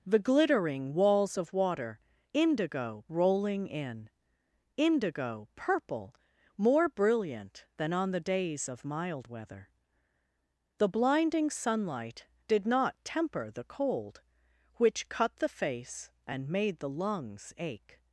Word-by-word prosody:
The 220 +4 +5
glittering 200 - +3
walls 200 +1 +5
of 180 -2 -4
water 170 - -1 0.3
indigo 150 - +1
rolling 195 +3 +2
in, 120 -9 -8 0.7
indigo, 150 - +1
purple, 370 -3 -3 0.4
more 265 +11 +6
brilliant 200 - -1
than 155 +1 -2
on 190 +1 0
the 180 - -1
days 170 -6 -2
of 125 +1 -11
mild 150 -4 -5
weather. 110 -4 -15 1.1
The 210 - +4
blinding 305 - +3
sunlight 185 - -3 0.2
did 215 -1 +2
not 255 +1 +2
temper 315 - -3
the 120 +3 -10
cold, 250 - -4 0.5
which 230 -2 +3
cut 230 -1 0
the 310 - 0
face 125 - -6 0.2
and 135 +1 -6
made 195 +1 -1
the 140 - -5
lungs 145 - -5
ache. 155 - -9
185 Hz, 120 wpm, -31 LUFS, -, 1.1 s, more